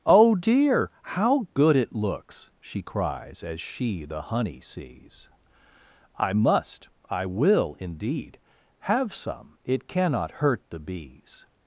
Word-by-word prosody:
"Oh, 225 +2 +9
dear! 250 +8 +3
how 235 +4 +1
good 150 +2 +6
it 130 -4 +1
looks!" 105 -3 -5
she - - -8
cries, - - -5
As 80 0 -7
she 105 - -4
the 75 0 -8
honey 105 - -3
sees; 65 0 -15 0.9
"I 95 - +1
must, 105 +2 +1 0.2
I 95 - -2
will, 105 - +3
indeed, 85 -4 -6 0.5
have - - +1
some; 75 +1 -10
It 130 +1 -2
cannot 180 -8 -1
hurt 145 -6 +1
the 85 - -9
bees." 75 -4 -12
110 Hz, 130 wpm, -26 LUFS, -, 0.9 s, Oh